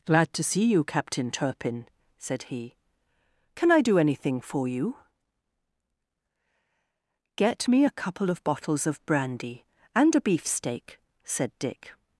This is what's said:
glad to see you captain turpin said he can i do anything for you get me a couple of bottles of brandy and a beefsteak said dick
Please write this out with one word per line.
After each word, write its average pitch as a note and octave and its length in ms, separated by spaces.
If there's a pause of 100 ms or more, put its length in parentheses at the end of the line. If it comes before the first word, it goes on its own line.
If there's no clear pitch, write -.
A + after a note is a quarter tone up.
glad E3 280
to E3 100
see G3 220
you G3+ 180
captain C3+ 480
turpin A#2+ 560 (300)
said - 260
he A#2+ 320 (800)
can E4+ 160
i D#4+ 100
do A3+ 160
anything C#3+ 440
for C3+ 260
you B2+ 280 (2500)
get - 340
me C4 160
a C#4+ 80
couple F#3+ 380
of F3+ 140
bottles D3+ 440
of D3 180
brandy B2+ 600 (280)
and D4+ 200
a D4 80
beefsteak - 800 (240)
said - 360
dick - 320 (280)